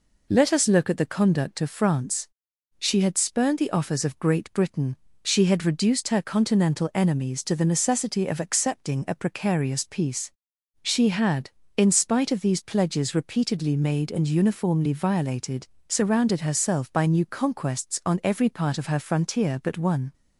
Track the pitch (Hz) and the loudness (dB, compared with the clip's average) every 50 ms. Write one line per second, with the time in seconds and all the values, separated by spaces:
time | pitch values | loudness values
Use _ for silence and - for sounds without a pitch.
0 | _ _ _ _ _ _ 202 226 285 - 330 294 - 220 196 180 160 - 170 - | _ _ _ _ _ _ 4 4 4 4 2 2 2 4 4 4 4 2 0 -2
1 | 156 - - - 202 196 170 147 135 - _ - 156 143 - - 214 196 160 131 | -2 -4 0 2 2 4 4 2 0 -4 _ -6 -6 -6 -2 0 0 2 2 0
2 | 127 - - - - _ _ _ _ _ _ _ _ _ _ _ - - - 202 | -2 -4 -6 -8 -8 _ _ _ _ _ _ _ _ _ _ _ -4 0 0 2
3 | 190 190 180 - - - _ 240 247 269 294 294 302 - - 175 151 - 156 139 | 0 2 0 -2 -4 -2 _ -2 0 0 0 -2 -2 -2 -2 -4 -2 -2 -4 -2
4 | - 147 - _ - 160 160 165 - - _ 196 190 170 _ 151 139 131 131 _ | -2 -4 -4 _ 0 0 0 0 -2 -4 _ -2 -2 0 _ -4 -4 -4 -4 _
5 | _ - - _ _ - - 208 190 180 196 170 160 170 156 - 196 214 262 - | _ -20 -20 _ _ -2 2 2 4 4 2 2 2 0 0 2 0 0 0 0
6 | - - 233 202 - - - 214 220 - 226 196 180 165 151 - 170 156 - 190 | -2 -2 -2 -2 -2 0 0 0 2 2 4 2 4 2 2 0 -4 -2 0 0
7 | 190 175 151 135 131 131 131 131 - - 156 151 165 165 170 - - - 254 247 | 2 2 2 0 -2 -4 -6 -6 -4 -4 0 2 2 2 2 2 0 0 0 -2
8 | - 226 - 202 190 - 156 156 160 - - - - 262 - _ _ 151 139 135 | -2 -4 -2 -2 -2 -2 -2 -4 -4 -4 -2 -2 -2 -2 -4 _ _ -4 -4 -4
9 | - - 180 _ - 175 _ - - 208 185 160 139 131 135 131 - _ - - | -4 -4 -6 _ -4 -6 _ -2 -2 0 0 0 0 -2 -2 -4 -6 _ -4 -2
10 | 170 139 127 - - - _ _ _ _ _ _ _ _ _ _ _ - - - | -2 -2 -2 -6 -10 -10 _ _ _ _ _ _ _ _ _ _ _ -4 0 2
11 | 240 220 175 190 226 202 151 135 135 - _ _ - - _ - 202 202 190 - | 2 2 2 2 2 2 0 0 -4 -8 _ _ -20 -6 _ 4 4 4 4 2
12 | - - 226 247 269 - 269 196 - 202 190 175 - - - 208 190 165 - 147 | 0 2 0 0 0 0 -2 0 0 0 0 0 -4 -2 0 0 0 2 0 -2
13 | 143 135 - 165 - - - 240 240 - 220 160 156 151 143 143 147 147 147 147 | -2 0 -2 -4 -4 -2 -2 -2 0 0 -2 -2 0 0 0 2 2 0 0 0
14 | 151 147 - - 160 147 151 170 190 220 202 - - 180 165 160 156 147 147 147 | -2 -2 -2 -2 0 2 2 4 4 2 2 0 0 0 2 2 2 0 0 0
15 | - 185 196 180 147 135 131 123 - - 131 131 - _ - - _ _ - - | 0 0 0 0 0 -2 -4 -4 -4 -6 -6 -8 -8 _ -20 -20 _ _ -2 0
16 | 220 190 220 226 240 220 202 160 156 151 147 - - - 185 143 131 - - 165 | 2 2 2 2 2 2 0 0 0 -2 -2 -2 0 0 0 -2 -2 -2 0 0
17 | 160 160 165 170 170 _ - - 269 277 262 - - 139 127 - - _ - - | 2 4 4 2 0 _ -4 -4 -2 -2 -2 -4 -4 -4 -4 -4 -6 _ -10 -6
18 | _ 180 170 185 - 190 208 - 247 233 _ - 165 147 135 - 143 - 151 147 | _ -2 -2 0 0 -2 0 0 0 -2 _ 0 -2 -2 -2 -2 -2 -2 -2 -4
19 | - - 175 156 165 - - 240 220 151 131 139 - 170 - 170 160 185 175 139 | -2 -2 -2 0 0 -2 -2 -2 0 0 -2 -2 -4 -6 -4 -2 -2 0 0 0
20 | 131 135 _ _ _ _ _ | -2 -6 _ _ _ _ _